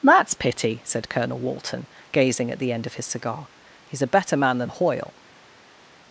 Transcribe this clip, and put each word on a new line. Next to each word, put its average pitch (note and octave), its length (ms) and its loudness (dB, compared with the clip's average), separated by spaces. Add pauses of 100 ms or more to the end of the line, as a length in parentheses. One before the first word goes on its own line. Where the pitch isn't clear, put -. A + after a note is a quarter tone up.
"That's C#4 300 6
pity," A#2+ 500 -2
said - 260 -6
Colonel B2 300 -2
Walton, B2+ 500 -6 (260)
gazing B2+ 380 2
at - 80 -8
the B2+ 120 -2
end A#2 160 -4
of - 80 -10
his - 100 -8
cigar. B2 420 -8 (380)
"He's C3+ 160 -8
a C3+ 60 2
better F#3 300 2
man C3 220 2
than A#2+ 100 -4
Hoyle." - 480 -2 (960)